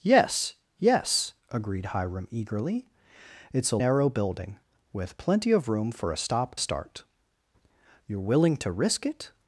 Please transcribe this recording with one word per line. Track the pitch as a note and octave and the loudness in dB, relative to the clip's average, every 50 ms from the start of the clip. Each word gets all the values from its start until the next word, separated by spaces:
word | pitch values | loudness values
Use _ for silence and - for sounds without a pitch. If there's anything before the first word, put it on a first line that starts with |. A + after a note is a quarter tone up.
"Yes, | - F#3+ C4 B3+ - - - - - - - _ _ _ _ _ | 4 6 6 6 6 4 -2 -4 -4 -6 -8 _ _ _ _ _
yes," | F3+ A3+ B3 - - - - - - - - _ _ _ | 4 4 4 4 2 0 -2 -2 -2 -4 -10 _ _ _
agreed | - A#2 G#2+ G#2 G2 F#2+ F#2 | -6 -4 -4 -2 -4 -4 -6
Hiram | - - G2 F#2 F2+ F2+ F#2 F2 - | -4 -2 -2 -2 -2 -4 -6 -8 -6
eagerly. | - A#2 G#2+ G#2+ G#2+ G#2 A2+ E3 A3 A#3+ - _ _ _ _ _ - - - - - - - - - | -6 -8 -6 -4 -4 -4 -2 -2 -4 -6 -6 _ _ _ _ _ -20 -20 -20 -20 -20 -20 -18 -2 -2
"It's | C3 B2 - | -2 0 2
a | A#2+ | 0
narrow | G#2 B2 B2 C3 C#3 C#3 C#3+ | 2 2 4 4 4 2 2
building, | B2 A2+ G2+ F#2+ F2+ F2 F2 F#2 G2 - _ _ _ _ _ _ | 2 0 -2 -2 -2 -6 -8 -10 -12 -16 _ _ _ _ _ _
with | - G2+ F#2 F2+ - | -8 -8 -8 -8 -10
plenty | - - - F#3+ A3 - A3+ | -6 -2 0 0 2 4 4
of | A3+ G3+ B2+ A2+ | 2 2 2 2
room | A2 G#2+ G#2+ A#2 | 0 0 0 -2
for | A2+ - - E2+ | -4 -2 -4 -2
a | D#2 | -2
stop | - - - A#2+ A#2 B2+ B2+ - | -4 -4 -2 -2 -2 -2 -4 -6
a | |
start." | - - - E2 C#2+ - - _ - - _ _ _ _ _ _ _ _ _ _ _ _ _ _ _ _ _ - _ _ | -8 -4 -4 -4 -6 -6 -10 _ -20 -20 _ _ _ _ _ _ _ _ _ _ _ _ _ _ _ _ _ -20 _ _
"You're | - G#2 G2 | -8 -6 -4
willing | F#2+ G2 B2 D3+ E3 E3+ D3+ - | 0 2 4 4 4 4 2 2
to | - G2+ | -2 -4
risk | F2 F#2 C#3+ A3 - - - | 0 0 0 0 0 -2 -4
it?" | C#4 D#4 _ - - _ _ _ | -6 -6 _ -16 -20 _ _ _